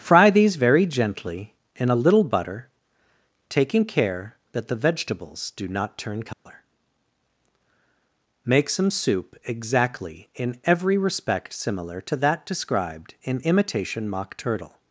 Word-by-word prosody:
Fry 180 +4 +9
these 210 -1 +6
very 145 +7 +5
gently 105 - -4 0.2
in 125 0 0
a - - +4
little 175 - +6
butter, 100 - -4 0.8
taking 180 +11 +2
care 100 - -2 0.2
that 115 -2 -6
the 125 - -2
vegetables 155 - -3
do 95 - -7
not 100 +2 -5
turn 110 0 -7
colour. 110 - -17 1.8
Make 140 +4 +3
some 195 +1 +1
soup 100 - -2
exactly 120 - -2
in 125 -1 -4
every 185 +3 +3
respect 195 -2 -2
similar 90 -2 -6
to 150 - -4
that 150 +3 +1
described 90 - -4
in 130 -1 -4
Imitation 165 - 0
Mock 95 -1 -7
Turtle. - - -6
125 Hz, 130 wpm, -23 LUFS, -, 1.8 s, Fry